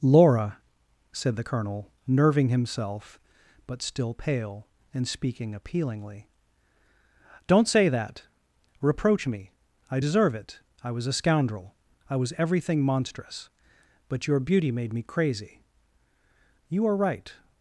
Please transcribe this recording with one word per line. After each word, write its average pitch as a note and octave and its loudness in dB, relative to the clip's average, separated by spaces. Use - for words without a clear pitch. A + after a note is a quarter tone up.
"Laura," C3 6
said B2 -4
the A2+ -6
Colonel, G#2 -6
nerving C#3 4
himself, A#2 -4
but B2+ -10
still A#2+ -6
pale, A2 -6
and B2+ -2
speaking A#2 -6
appealingly, G#2 -8
"don't G#3+ 6
say G3+ 2
that. A#2 -4
Reproach F#3+ 2
me. G2+ -6
I C3 -2
deserve D3 2
it. - -14
I B2 -6
was A#2+ -4
a C3+ -2
scoundrel. A#2+ 0
I C#3 -2
was B2+ -2
everything E3 0
monstrous. - -4
But C3 -2
your C#3+ 4
beauty D#3+ 2
made A#2 -4
me A#2 -4
crazy. B2+ -4
You G3 0
are G#3 2
right. F#3 -2